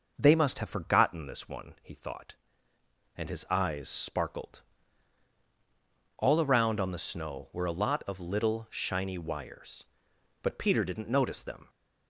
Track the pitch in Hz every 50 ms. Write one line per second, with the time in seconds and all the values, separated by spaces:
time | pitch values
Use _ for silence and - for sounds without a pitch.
0 | _ _ _ - 120 143 160 160 151 135 - - 107 - - 98 82 - - 101
1 | 113 - - 85 76 67 62 - - - 71 58 50 - - _ _ - 80 -
2 | - - - - - - - _ _ _ _ _ _ _ _ _ _ _ _ _
3 | _ _ _ - 82 82 90 82 - - 92 95 95 85 76 73 69 - - -
4 | - - _ - - 80 - - - _ - - _ _ _ _ _ _ _ _
5 | _ _ _ _ _ _ _ _ _ _ _ _ _ _ _ _ _ _ _ _
6 | _ _ _ - 110 123 151 165 156 139 131 120 113 113 110 98 95 95 90 85
7 | - - - 87 80 78 71 67 71 - - 90 90 87 82 87 101 120 143 -
8 | - - 98 90 87 85 95 107 113 110 110 113 113 _ - - - - 95 92
9 | 95 95 92 90 82 78 78 73 67 - - - - - - - - _ _ _
10 | _ _ _ _ _ _ _ _ - - - - - 208 170 117 98 85 87 104
11 | 107 90 123 139 131 - - - - - - - - - _ _ _ _ _ _
12 | _